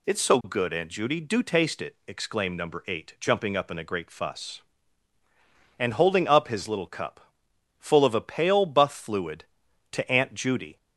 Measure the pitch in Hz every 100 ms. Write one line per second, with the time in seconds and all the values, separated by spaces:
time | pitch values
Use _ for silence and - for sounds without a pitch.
0 | - 202 - 131 101 104 90 82 82 104
1 | 113 165 151 226 - 165 160 - 73 _
2 | - 98 - 110 95 87 85 85 - 85
3 | - _ - 117 110 98 82 85 82 90
4 | 82 - 78 - - - _ _ _ _
5 | _ _ _ _ _ _ _ _ 123 110
6 | 180 190 143 147 147 107 98 104 87 -
7 | 78 - _ _ _ _ _ _ - 151
8 | 139 110 - - 170 202 185 139 143 -
9 | - 101 85 78 - _ _ _ _ -
10 | - 127 135 104 131 123 78 - _